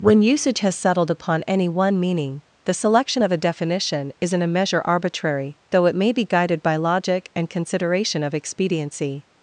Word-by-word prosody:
When 215 Hz, +1 st, +7 dB
usage 270 Hz, -1 st, +2 dB
has 195 Hz, -4 st, +1 dB
settled 180 Hz, -3 st, +1 dB
upon 165 Hz, -1 st, -2 dB
any 190 Hz, -2 st, 0 dB
one 190 Hz, +2 st, +1 dB
meaning, 155 Hz, -6 st, -2 dB, 0.2 s
the 185 Hz, -, +1 dB
selection 225 Hz, +6 st, +2 dB
of 200 Hz, -4 st, +2 dB
a -, -, +3 dB
definition 170 Hz, -4 st, -2 dB
is 180 Hz, 0 st, -1 dB
in 180 Hz, -1 st, +1 dB
a 170 Hz, -, +1 dB
measure 180 Hz, 0 st, +1 dB
arbitrary, 160 Hz, -5 st, -1 dB
though 180 Hz, -2 st, +5 dB
it 175 Hz, -, +2 dB
may 205 Hz, +7 st, +2 dB
be 245 Hz, -, 0 dB
guided 175 Hz, -4 st, +1 dB
by 160 Hz, -2 st, +2 dB
logic 180 Hz, +3 st, 0 dB
and 165 Hz, -1 st, -3 dB
consideration 175 Hz, 0 st, -1 dB
of 145 Hz, -, -4 dB
expediency. 150 Hz, -4 st, -4 dB
175 Hz, 185 wpm, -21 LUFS, 165-190 Hz, 0.2 s, When